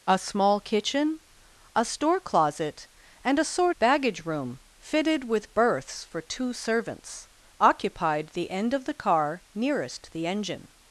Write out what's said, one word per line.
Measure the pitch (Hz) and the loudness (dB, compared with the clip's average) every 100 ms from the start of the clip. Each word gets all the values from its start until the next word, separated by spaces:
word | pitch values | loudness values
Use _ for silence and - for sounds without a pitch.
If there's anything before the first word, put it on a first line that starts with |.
| - | 2
A | 190 | 2
small | - 202 196 202 | 2 2 4 4
kitchen, | - 208 - 277 302 320 _ - - - - | 0 -2 0 0 0 -2 _ -20 -20 -20 -4
a | - | -2
store | 233 - 302 370 | -2 0 2 0
closet, | - 180 151 - 151 - - - - - | 2 2 2 0 -6 -6 -20 -20 -20 -6
and | 247 277 | 0 0
a | |
sort | 311 - 359 339 | 0 2 0 4
baggage | 226 294 262 165 160 | 2 4 0 -2 -6
room, | 156 123 131 - - | -4 -4 -10 -18 -20
fitted | - 302 311 311 | -2 0 2 0
with | 247 220 - | 0 -2 0
berths | - 233 139 - - | 2 2 2 -4 -14
for | - 165 | -10 -12
two | - - 254 | -10 -6 -6
servants, | 240 - 233 180 - - - - - - _ | -4 -2 -2 -2 -10 -14 -16 -18 -20 -20 _
occupied | 220 320 196 - 165 151 156 | 4 4 -4 -2 0 0 -2
the | 180 170 | -6 -4
end | 190 226 | -2 -2
of | 269 | -2
the | 262 | -4
car | 294 208 165 147 175 - | -4 2 2 2 -4 -10
nearest | 202 254 262 127 - - | -4 -2 -2 -4 -10 -12
the | 165 170 | -6 -4
engine. | 202 185 147 - _ _ | -4 -4 -8 -12 _ _